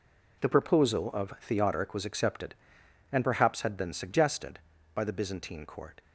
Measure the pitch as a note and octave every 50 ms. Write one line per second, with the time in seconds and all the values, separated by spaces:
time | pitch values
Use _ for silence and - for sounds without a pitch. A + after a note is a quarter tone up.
0 | _ _ _ _ _ _ _ _ - C3+ - C#3+ - - F3+ D#3+ C#3+ A#2 G#2+ E2+
1 | F2+ A2+ - G#2 G2+ G2 - - - - A#2+ G2+ G#2 G2 F2 D#2 G2 - - G#2
2 | F#2+ G#2 - - - G#2 - - E2+ - - _ _ _ _ - _ _ _ _
3 | _ _ - C3 A#2+ C3+ A2+ - C3 A#2 - - - A2 G2+ F#2 F#2+ F2 D#2+ -
4 | - F#2 - D#3+ D#3 D3 - - C#2+ C2 C#2+ - - _ _ _ _ _ _ G#2+
5 | A2 G#2 F#2+ F#2 G#2 F#2 G2 F2 - - F2 D#2 D2+ - - - D2+ D#2+ - -
6 | _ _